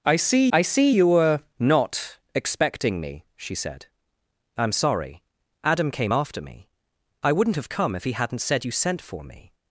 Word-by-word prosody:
"I 150 - +4
see 255 +11 +4
I 160 - +5
see 275 +9 +3
you 190 -8 +5
were 160 -3 +4 0.2
not 140 +5 +1 0.2
expecting 90 - -1
me," 75 +1 -10
she - - -10
said. - - -7 0.7
"I'm 115 -3 -1
sorry. - - -1 0.4
Adam 155 0 +2
came 115 -4 -2
after 140 - -2
me. 65 -4 -18 0.5
I 145 - +3
wouldn't 220 +4 +1
have 145 - -7
come 100 - -2
if 90 - -8
he 130 - -3
hadn't 120 0 -4
said 135 -1 0
you 125 - -6
sent 180 +6 -1
for 95 -5 -12
me." 70 -3 -20
145 Hz, 180 wpm, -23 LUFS, 110-170 Hz, 0.7 s, I